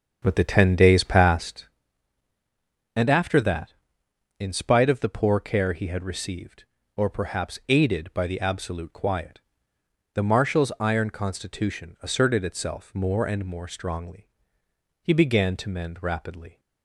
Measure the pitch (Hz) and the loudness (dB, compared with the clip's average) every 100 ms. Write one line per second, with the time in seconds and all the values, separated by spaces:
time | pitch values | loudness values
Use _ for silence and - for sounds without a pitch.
0 | _ _ 98 95 92 - 95 90 92 92 | _ _ 0 0 2 4 4 8 8 8
1 | - 95 90 85 - - - _ _ _ | 4 6 6 4 -4 -16 -20 _ _ _
2 | _ _ _ _ _ _ _ _ _ - | _ _ _ _ _ _ _ _ _ -2
3 | 131 151 175 151 104 82 - _ _ _ | 2 2 2 2 2 -4 -8 _ _ _
4 | _ _ _ _ 98 92 - 120 131 127 | _ _ _ _ -6 -6 2 4 4 0
5 | 113 - 107 104 - 104 95 90 92 90 | -4 0 0 0 0 -2 -2 -4 -6 -6
6 | 92 90 - 87 71 - _ _ _ - | -8 -8 -10 -10 -14 -20 _ _ _ -4
7 | 104 - 98 98 87 - - 139 143 85 | -4 -2 -6 -4 -6 -10 0 2 2 -2
8 | 85 - 87 92 95 92 - 90 82 - | -4 -6 -4 -2 -4 -4 -8 -10 -10 -6
9 | 101 92 76 _ _ _ _ _ _ _ | -4 -4 -6 _ _ _ _ _ _ _
10 | _ - 101 113 139 160 139 - 107 110 | _ -4 2 2 2 0 0 0 -2 0
11 | 110 - 98 92 95 - 104 - 85 - | -2 -4 -6 -6 -12 -4 -4 -4 -16 -14
12 | - - 131 117 90 - - 78 - 98 | -8 0 2 2 -2 -6 -8 -10 -10 -4
13 | 92 101 117 104 90 87 85 - 92 85 | -2 -2 -2 -4 -6 -10 -12 -10 -6 -6
14 | 87 87 _ _ _ _ _ _ _ _ | -8 -18 _ _ _ _ _ _ _ _
15 | - 160 151 113 95 92 104 90 85 87 | -2 2 4 2 2 -2 -8 -8 -8 -6
16 | 87 85 - 87 82 _ _ _ | -6 -6 -8 -14 -18 _ _ _